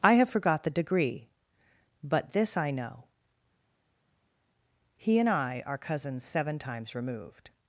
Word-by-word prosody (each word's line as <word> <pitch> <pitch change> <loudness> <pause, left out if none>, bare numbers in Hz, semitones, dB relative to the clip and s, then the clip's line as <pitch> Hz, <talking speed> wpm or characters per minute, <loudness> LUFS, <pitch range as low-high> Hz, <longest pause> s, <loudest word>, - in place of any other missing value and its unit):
I - - +10
have 250 +1 +7
forgot 175 -9 +2
the 160 - -1
degree. 155 -7 0 0.8
But 155 +2 -1
this 210 -1 +2
I 150 -4 0
know, 125 -4 -7 1.9
he 220 +1 +3
and 235 0 +4
I 125 - 0
are 140 0 -4
cousins 140 -4 -4
seven 150 +1 0
times 120 -5 -9
removed." 120 -2 -9
150 Hz, 135 wpm, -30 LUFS, 125-185 Hz, 1.9 s, I